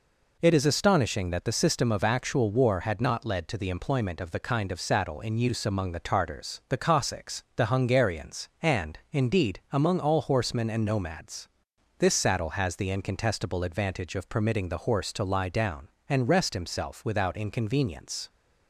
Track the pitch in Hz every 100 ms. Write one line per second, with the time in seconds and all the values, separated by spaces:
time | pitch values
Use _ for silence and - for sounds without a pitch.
0 | _ _ _ _ 170 160 143 - 202 185
1 | 107 - 90 87 - - 170 - 123 104
2 | 110 127 - 143 110 107 127 92 110 104
3 | 127 117 113 92 80 98 95 90 - 135
4 | 98 82 87 101 - 117 95 92 - 113
5 | 90 76 113 110 120 110 113 98 95 85
6 | - 104 85 69 - - _ 131 - 156
7 | - - - - _ - 117 131 123 131
8 | 110 80 - - - _ 165 120 76 -
9 | _ 147 127 185 117 90 _ 139 160 180
10 | 143 156 - 131 - 123 113 113 107 110
11 | 82 80 - - - _ _ _ _ _
12 | 180 - 120 92 80 - 92 - 95 98
13 | 104 95 113 - 95 90 87 82 98 87
14 | 85 98 - 117 107 107 92 85 - 104
15 | - - 95 95 92 110 110 73 78 _
16 | - 135 123 180 - 95 87 - 76 -
17 | 117 104 92 95 104 123 110 139 123 69
18 | - - - _ _ _